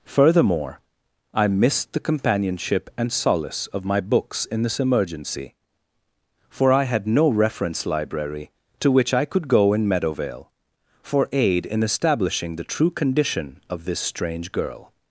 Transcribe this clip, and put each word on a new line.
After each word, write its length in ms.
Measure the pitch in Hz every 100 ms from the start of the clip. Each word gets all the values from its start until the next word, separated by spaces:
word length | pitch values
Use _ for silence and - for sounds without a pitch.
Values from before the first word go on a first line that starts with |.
Furthermore 760 | - - 143 170 117 82 69 71 _ _ _ _ _
I 140 | - 104
missed 460 | 98 123 - -
the 80 | -
companionship 880 | - 151 131 101 95 90 - 98 - -
and 160 | 120
solace 540 | - 135 90 73 - -
of 180 | 101
my 160 | 98 101
books 440 | 95 120 - -
in 180 | - 113
this 180 | 117 -
emergency, 760 | 131 123 92 78 73 71 67 _ _ _ _ _ _ _ _ _ _
for 240 | - 131
I 100 | 135
had 240 | 131 120 104
no 220 | 120 160
reference 560 | 107 107 - 90 85
library 680 | 92 78 73 76 73 73 73 _ _ _
to 100 | 139
which 220 | 131 123
I 100 | 127
could 240 | 143 190 151
go 240 | 117 101
in 160 | 107 104
Meadowvale 600 | 92 80 76 71 62 - _ _ _ _ _
for 280 | - 143 127
aid 340 | 139 110 90
in 180 | 85 110
establishing 760 | 110 - 165 135 90 - 85 82
the 80 |
true 260 | 82 - 170
condition 680 | - 139 131 143 - 71 73 _
of 160 | 87
this 160 | 82 85
strange 500 | - - 85 82 85
girl. 400 | 98 76 58 - _ _